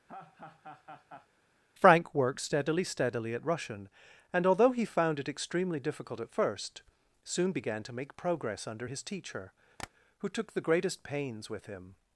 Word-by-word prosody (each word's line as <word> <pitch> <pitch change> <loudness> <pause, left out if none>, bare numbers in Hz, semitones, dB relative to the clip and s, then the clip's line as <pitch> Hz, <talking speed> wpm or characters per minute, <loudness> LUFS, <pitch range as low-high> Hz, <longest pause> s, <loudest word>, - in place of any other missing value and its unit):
Frank 170 -4 +9
worked 135 -1 +1
steadily 155 +4 0
steadily 120 -6 -2
at 120 - -5
Russian, 120 -11 -4 0.4
and 180 +1 +2
although 225 +7 +7
he 235 -3 -1
found 165 -5 +1
it 140 - -6
extremely 170 +2 -2
difficult 145 -5 -6
at 115 - -9
first, - - -2 0.4
soon 180 +2 0
began 110 - -4
to 120 - -12
make 130 +4 -9
progress 165 - -3
under 115 +2 -8
his 135 +1 -7
teacher, 160 - -9 0.7
who 200 - -5
took 205 +1 -6
the 185 - -2
greatest 170 +2 +1
pains 130 -7 -7
with - - -10
him. 95 -2 -14
150 Hz, 150 wpm, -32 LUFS, 120-180 Hz, 0.7 s, Frank